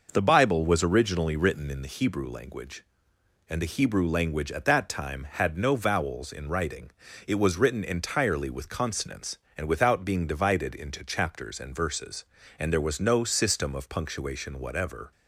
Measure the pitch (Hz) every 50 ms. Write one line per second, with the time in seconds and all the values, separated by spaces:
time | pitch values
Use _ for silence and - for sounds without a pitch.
0 | _ - - - 98 98 160 156 135 107 87 80 82 80 85 80 90 85 90 113
1 | 120 101 92 85 82 80 78 76 85 95 - 78 76 69 69 67 67 73 - -
2 | 131 127 - 73 65 62 60 58 60 64 - 64 60 - - - _ _ _ _
3 | _ _ _ _ _ _ _ _ _ _ 80 82 85 80 - - 139 123 107 98
4 | 87 82 80 85 85 80 73 76 73 73 - 76 - 139 147 139 - - - -
5 | 73 69 69 67 67 69 - - 95 85 78 87 110 131 143 120 101 104 104 92
6 | 73 69 64 62 67 - - - 73 71 82 92 87 76 - 60 62 - _ _
7 | - - - - - - 113 101 104 95 85 85 123 131 123 110 90 78 87 87
8 | - - - 147 139 107 80 71 71 67 62 65 - - - - 123 117 - -
9 | - - 50 50 - - - _ _ _ _ - 76 76 80 - 120 120 120 90
10 | 95 95 95 90 85 76 80 78 98 98 98 85 - 65 65 - 78 71 69 -
11 | - - - - 92 78 - - 64 55 - - 64 65 69 - 85 78 - -
12 | - - - - - _ _ _ - - - - 78 80 82 80 73 78 73 -
13 | 92 117 120 117 117 113 - - 117 101 - - - 69 69 69 - _ - 87
14 | 80 - - - 67 71 69 - - 71 67 67 64 64 64 87 92 82 - -
15 | 82 - _ _ _